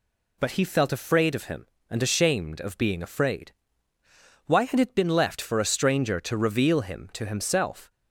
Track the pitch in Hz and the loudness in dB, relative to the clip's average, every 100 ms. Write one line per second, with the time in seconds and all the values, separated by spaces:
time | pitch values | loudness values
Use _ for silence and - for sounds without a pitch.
0 | _ _ _ _ 131 - 185 - 139 139 | _ _ _ _ -4 -2 0 2 2 0
1 | - 165 160 131 - 82 - _ _ 120 | 2 2 2 -2 -8 -12 -12 _ _ -2
2 | 131 - 165 123 78 78 104 - 110 87 | 0 2 2 2 -4 -8 -10 -2 -2 -2
3 | 87 - 139 101 - _ _ _ _ _ | -8 -2 -2 -2 -12 _ _ _ _ _
4 | _ _ - _ - 180 247 254 247 - | _ _ -20 _ 2 2 4 0 2 2
5 | 175 165 131 - - 110 104 - 139 139 | 2 2 2 -2 -2 0 0 2 2 2
6 | 117 90 - 113 110 107 139 160 92 64 | 0 -2 -4 0 0 2 2 2 -2 -10
7 | - - 107 104 - 185 151 - - _ | -12 -10 -6 -6 -2 -2 -2 -6 -20 _
8 | _ | _